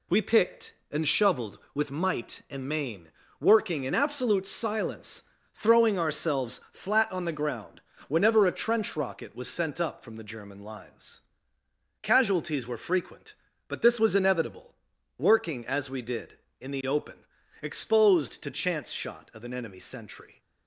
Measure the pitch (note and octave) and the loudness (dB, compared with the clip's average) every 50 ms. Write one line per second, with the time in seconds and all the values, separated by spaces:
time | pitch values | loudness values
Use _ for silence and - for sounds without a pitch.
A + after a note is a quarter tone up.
0 | _ _ F3 A3 G#3 - A3+ A3 F3+ - - - - - _ _ _ _ - D3+ | _ _ 0 0 2 4 4 4 4 2 -4 -10 -10 -10 _ _ _ _ -4 -2
1 | D#3+ - - - G#3 G3+ E3 B2+ A#2 G2+ - - - _ _ C#3+ D3 - C#3 D3+ | 0 2 2 4 4 2 2 0 -4 -6 -8 -14 -20 _ _ -2 -2 -2 -2 -2
2 | F#3 F#3 E3 B2 A2+ - - - - _ C#3 C#3 C3 C#3 D3+ D#3 D3 B2+ G#2+ F2+ | 0 0 0 -2 -4 -6 -8 -8 -8 _ -10 -8 -6 -4 -4 -4 -4 -6 -8 -10
3 | E2 D#2 _ _ _ _ _ _ C3+ F3+ G#3+ G#3 - - E3+ C#3+ C3 C3 D#3+ G#3+ | -14 -20 _ _ _ _ _ _ 6 6 6 6 4 0 -4 -4 -2 0 0 0
4 | C#4+ D4+ - - B3+ A#3 G#3 F#3+ F#3+ - - - - G#3 G#3+ A3 F#3+ C#3+ A2 F#2 | 0 0 -2 -2 0 2 2 0 2 0 0 0 0 0 0 -2 -2 -4 -4 -4
5 | - - - - - _ _ _ _ _ _ - - G#3 A#3 A#3 A#3 A3 G3+ F#3 | -4 -4 -4 -4 -8 _ _ _ _ _ _ -2 4 4 6 6 6 4 2 0
6 | E3 D#3 C#3+ - - E3 C#3+ C3+ C3 A2+ - - - _ - - - F#3+ G#3 A3 | 0 0 0 0 0 2 0 0 0 -2 -4 -8 -8 _ -20 -12 -6 0 2 2
7 | A3 - F#3+ F#3 F3+ E3+ D#3+ C#3+ D3 D3+ C3 A2+ F#2+ E2 - - _ _ _ - | 2 2 -2 -4 -4 -4 -4 -2 -2 -2 -2 -4 -8 -12 -18 -20 _ _ _ -20
8 | - _ C#3 E3 F#3+ A3 G#3+ A3 G3+ F#3 - - - - A3+ A3+ G3+ - - D3+ | -6 _ 2 4 4 6 6 6 4 4 2 0 0 0 0 0 0 -2 -2 -2
9 | C3+ G#2+ G2 - A#2+ G2 - A#2 B2+ - - - E3 D3+ C3+ - F3 C#3+ A2+ - | -4 -4 -6 -10 -12 -10 -8 -4 -2 -2 0 0 -2 -2 -2 -2 -4 -4 -4 -10
10 | - A#2 A2 A2+ A2 G#2 A2 A2 G#2 G2+ G2 G2+ G2+ G#2+ A2 G2 F2 D2+ _ _ | -14 -12 -10 -10 -10 -10 -10 -10 -10 -12 -12 -12 -10 -10 -10 -12 -14 -18 _ _
11 | - - - - _ _ _ _ _ _ _ _ _ _ _ _ _ _ _ _ | -16 -16 -16 -16 _ _ _ _ _ _ _ _ _ _ _ _ _ _ _ _
12 | - - A3 C4 B3 F#3 G3 E3+ C3+ - D#3 C#3 A#2 A#2 B2 G#2+ - - F3 F#3 | 0 2 4 4 4 4 2 0 0 -2 -4 -4 -4 -4 -8 -8 -2 0 -2 -2
13 | - - - - _ - - _ _ _ _ _ _ _ C#3+ C3+ - A#3+ A3+ - | -2 -4 -20 -18 _ -20 -20 _ _ _ _ _ _ _ -4 4 4 4 6 6
14 | A3 G#3 E3 G3 F#3+ F#3+ F#3 E3 D3 A#2 F#2 F2+ - - _ _ _ _ _ _ | 2 2 4 4 4 4 2 2 0 -4 -6 -12 -18 -20 _ _ _ _ _ _
15 | _ _ _ - C3 F#3 A3 A3 - E3+ C#3+ B2 A#2 A#2+ C3+ D3 C#3 A#2+ C3+ C3 | _ _ _ 0 4 4 4 4 2 -4 -6 -6 -4 -4 -4 -4 -2 -4 -6 -6
16 | A#2 A2 B2 A2 E2+ - - _ _ _ _ _ C3 C3+ C#3 C3+ B2+ C3 C#3+ D3+ | -4 -2 -4 -4 -4 -8 -18 _ _ _ _ _ -10 -6 -6 -4 -2 0 0 0
17 | D3 - - - _ _ _ _ _ _ _ - - C#3+ - - - - A3 A3 | -2 -4 -18 -18 _ _ _ _ _ _ _ -10 -6 -2 -2 -2 0 2 4 6
18 | G#3+ G#3 F#3+ E3 C#3 A2+ - - - D3 B2 - - F#3 E3+ D3+ B2 - - - | 6 6 6 4 2 -2 -8 -8 -10 -6 -2 0 0 0 -2 -2 -6 -6 -6 -6
19 | - B2 F2+ D#2 E2 - - A2+ A#2 A#2+ B2+ B2+ A#2+ G#2+ F#2+ F#2 - - C3 A#2+ | -6 -8 -10 -10 -18 -18 -16 -12 -10 -8 -8 -6 -8 -8 -8 -6 -6 -6 -6 -6
20 | A2 - - - - - - _ _ _ _ _ _ | -10 -12 -14 -16 -16 -20 -20 _ _ _ _ _ _